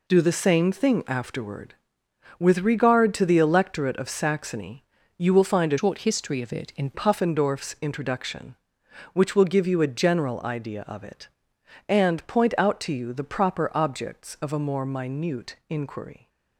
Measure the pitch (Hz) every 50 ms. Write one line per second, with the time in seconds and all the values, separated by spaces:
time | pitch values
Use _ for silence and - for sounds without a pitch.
0 | _ _ 180 180 156 170 165 - - 202 170 165 170 185 190 - - 277 240 170
1 | - - 131 127 123 - - 131 113 101 104 - - - - _ _ _ _ _
2 | _ _ _ _ _ - - _ 175 180 180 180 180 220 233 202 233 233 233 233
3 | 226 214 - - 196 165 175 165 160 151 165 185 190 - - - 143 131 117 -
4 | 127 - - - - 151 151 147 - - - 110 92 90 117 139 _ _ _ _
5 | _ _ _ - 175 180 185 190 190 - 208 185 165 156 143 135 - 196 - -
6 | - 220 214 - - - 147 127 120 - - - - - _ - 139 135 _ -
7 | - 208 202 - 190 170 156 151 147 139 139 135 - - - _ - 147 139 -
8 | 131 135 127 - - - - - - - 127 _ _ _ _ _ _ _ _ -
9 | - - _ 175 190 - - 202 196 165 165 196 180 185 180 170 156 135 123 -
10 | - 175 175 170 147 131 117 101 - 120 120 120 110 113 104 104 - - 107 101
11 | 101 - - _ - _ _ _ _ _ _ _ _ _ - - _ - 196 208
12 | 190 180 170 156 - - - 233 233 233 - - 180 208 - - - - 151 123
13 | 120 117 123 139 139 - - - 202 185 - - 160 - - 151 160 147 127 -
14 | 120 107 - _ - - - _ - 139 151 147 147 143 139 135 135 135 135 131
15 | 127 127 135 143 160 175 139 120 - - - _ _ _ 160 151 143 - - -
16 | - - - - _ _ _ _ _ _ _